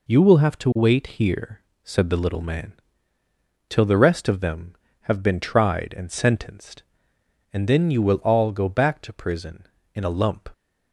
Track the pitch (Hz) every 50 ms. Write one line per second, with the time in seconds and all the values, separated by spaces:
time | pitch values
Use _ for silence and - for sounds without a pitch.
0 | _ - 113 135 185 202 185 151 151 151 - _ - 127 120 113 113 113 123 131
1 | - - - - 110 95 - - - - 107 _ _ _ _ _ _ - - -
2 | 92 82 87 85 87 87 85 82 82 82 82 82 - 101 - _ _ _ _ _
3 | _ _ _ _ _ _ _ _ _ _ _ _ _ _ - - 110 101 101 98
4 | 123 170 170 - - - 101 95 95 85 80 82 85 90 - _ _ _ _ _
5 | _ - 110 101 95 104 92 87 - - - 117 107 98 87 82 80 80 - -
6 | 92 85 - - - 123 117 - - - - - - - - - _ _ _ _
7 | _ _ _ _ _ _ _ _ _ _ - 98 101 101 131 156 175 170 143 117
8 | 104 98 98 95 - 110 113 113 110 110 98 104 98 95 95 123 135 151 143 _
9 | - - - - - 95 85 82 82 80 - - - _ _ _ _ _ _ 104
10 | 95 87 85 90 107 107 85 - _ - - _ _ _ _ _ _ _